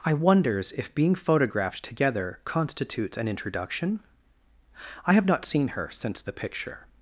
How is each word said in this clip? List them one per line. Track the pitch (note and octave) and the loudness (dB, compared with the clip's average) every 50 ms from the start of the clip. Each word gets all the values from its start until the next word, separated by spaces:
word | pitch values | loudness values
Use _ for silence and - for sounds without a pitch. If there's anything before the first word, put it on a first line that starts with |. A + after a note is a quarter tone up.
| - | 2
I | E3 D#3 | 2 0
wonders | D3 D#3+ F#3 F#3+ F#3+ D#3+ B2+ G#2 G2 F#2+ - - | 4 6 6 6 6 6 4 0 0 -2 -2 -4
if | - A#2+ - _ | -6 -6 -4 _
being | D3 D3+ F3 F#3 | 2 4 4 2
photographed | F3+ - - D#3+ D3+ C#3 A2 - G#2+ F#2+ F#2 - - - | 2 2 2 4 4 4 2 2 -2 -2 -2 -4 -8 -12
together | - A2+ - C#3 C3+ A#2 G#2 F#2 F2+ F2+ - _ | -12 -2 0 0 0 0 -2 -4 -4 -8 -10 _
constitutes | - - D#3+ D#3+ - - - C#3 - - - G#2+ F#2 - | -4 -2 -2 -2 -2 -4 -6 -6 -6 -4 -4 -4 -4 -4
an | - A2+ | -4 -4
introduction? | A2 G2+ - - G#2 F#2 F#2 F2+ - - - E3+ F#3 G#3+ G#3 - _ _ _ _ _ _ _ _ _ _ _ _ _ _ - - - - - - | -4 -4 -4 -6 -6 -6 -6 -6 -6 -6 -4 -2 -2 -2 -4 -6 _ _ _ _ _ _ _ _ _ _ _ _ _ _ -20 -18 -18 -18 -4 2
I | - F#3 | 4 6
have | G#3+ F#3+ | 6 6
not | F#3+ F3 C3 - | 4 2 2 0
seen | - - D3 C#3+ B2+ | 0 0 2 0 0
her | - - E2 - | -2 -6 -6 -6
since | - - - A2+ F#2+ - | -6 -6 -6 -4 -4 -4
the | - - | -8 -8
picture. | - - - G#2 - - - - - - - - _ _ | -8 -6 -8 -8 -6 -8 -10 -10 -12 -14 -18 -20 _ _